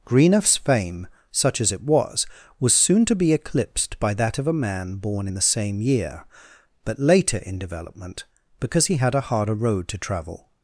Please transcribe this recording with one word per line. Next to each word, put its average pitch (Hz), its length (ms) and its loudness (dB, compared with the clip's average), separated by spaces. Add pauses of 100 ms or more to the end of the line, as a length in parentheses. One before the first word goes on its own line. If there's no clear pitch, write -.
Greenough's 175 520 4
fame, 90 500 -2 (240)
such - 300 0
as 104 100 0
it 98 100 -8
was, 120 440 0 (340)
was 123 140 2
soon 214 320 4
to 226 100 2
be 175 180 2
eclipsed - 680 -4
by 104 160 0
that 113 240 -2
of 139 80 -4
a 165 60 -2
man 95 420 -4
born 101 320 -4
in 95 100 -6
the 98 60 -6
same 104 400 -2
year, 117 440 -2 (600)
but 110 140 -4
later 147 400 2
in 95 200 -8
development 90 680 -12 (340)
because 156 280 0
he 185 100 0
had 127 180 2
a 139 140 -2
harder 107 240 0
road 107 360 0
to 101 80 -8
travel. 87 520 -8 (140)